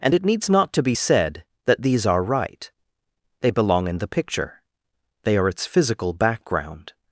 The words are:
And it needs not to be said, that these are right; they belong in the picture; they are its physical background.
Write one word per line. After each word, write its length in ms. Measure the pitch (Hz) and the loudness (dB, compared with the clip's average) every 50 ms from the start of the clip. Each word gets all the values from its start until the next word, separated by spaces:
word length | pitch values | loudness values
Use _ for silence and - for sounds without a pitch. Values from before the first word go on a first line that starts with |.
And 140 | - 135 160 | 2 2 2
it 120 | 180 190 | 2 2
needs 240 | 196 226 220 - - | 0 0 0 0 2
not 220 | 190 196 190 - - | 2 2 2 2 -2
to 100 | 160 135 | -2 0
be 120 | 131 120 | 0 -2
said, 500 | - - - 156 107 82 78 76 - _ _ _ _ _ | -2 0 2 2 2 2 0 -4 -10 _ _ _ _ _
that 160 | 117 123 - | 0 0 2
these 240 | 123 135 127 117 98 | 2 0 0 2 2
are 160 | 104 90 92 | 2 2 2
right; 480 | 92 104 135 131 95 - - _ - - _ _ _ _ _ _ _ _ _ _ _ _ _ _ | 0 -2 -2 -4 -4 -6 -10 _ -20 -20 _ _ _ _ _ _ _ _ _ _ _ _ _ _
they 80 | - 123 | 0 0
belong 380 | 104 120 110 101 90 90 90 | 2 2 2 2 2 2 0
in 100 | 87 87 | -2 -4
the 100 | 85 104 | -4 -6
picture; 540 | - - 170 160 - - - 71 - - _ _ _ _ _ _ _ _ _ _ _ _ _ _ | -4 -4 -4 -4 -4 -6 -6 -6 -8 -10 _ _ _ _ _ _ _ _ _ _ _ _ _ _
they 120 | 110 104 | 0 2
are 120 | 101 92 | 2 2
its 180 | 95 90 - - | 0 -2 -4 -10
physical 480 | - - 180 156 117 113 - - 90 87 | 0 0 0 2 2 -2 -4 -4 -6 -2
background. 800 | 87 110 113 113 - _ - 90 80 73 78 78 78 85 - _ _ _ _ | 0 0 0 0 -4 _ -4 -4 -4 -4 -6 -16 -18 -20 -20 _ _ _ _